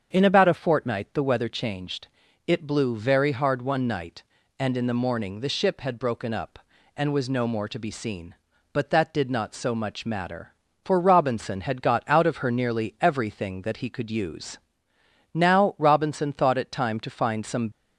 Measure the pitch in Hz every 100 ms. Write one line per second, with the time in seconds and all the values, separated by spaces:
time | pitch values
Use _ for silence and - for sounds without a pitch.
0 | _ 180 196 190 185 160 180 151 123 101
1 | 104 156 135 120 117 - 117 92 90 -
2 | - _ _ _ - 170 147 147 131 110
3 | 117 135 143 120 139 131 123 135 127 98
4 | 85 - _ _ _ _ 135 127 123 120
5 | 127 117 98 101 139 - 202 - 135 117
6 | 123 117 120 107 82 - _ _ _ -
7 | 147 143 123 131 120 113 107 113 107 -
8 | 120 92 85 - _ _ _ 147 139 165
9 | 160 151 131 123 104 - 131 113 104 -
10 | 117 104 85 85 - _ _ _ - 185
11 | 180 180 143 113 - 95 143 127 135 120
12 | - 151 170 - 127 120 123 113 113 _
13 | 170 139 107 - 101 92 101 110 120 -
14 | 110 110 90 - - - _ _ _ _
15 | _ _ _ 160 175 190 202 - 151 147
16 | 151 - 147 - 139 127 120 - 120 110
17 | - - 123 110 104 127 113 - _